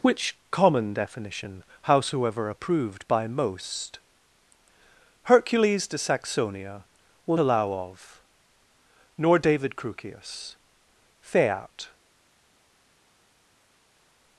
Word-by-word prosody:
which 255 -3 +2
common 125 - +4
definition, 100 -3 -8 0.2
howsoever 125 -6 +1
approved 110 - -3
by 110 -1 +1
most, 105 -5 -5 1.2
Hercules 225 -5 +5
de 150 - -6
Saxonia 100 -8 -3 0.4
will 165 - +2
allow 115 -10 +2
of, 95 -1 -11 1.0
nor 170 +3 +5
David 150 -4 +1
Crucius, - - -11 0.7
Theat. - - 0
120 Hz, 70 wpm, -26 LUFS, 100-165 Hz, 1.2 s, Hercules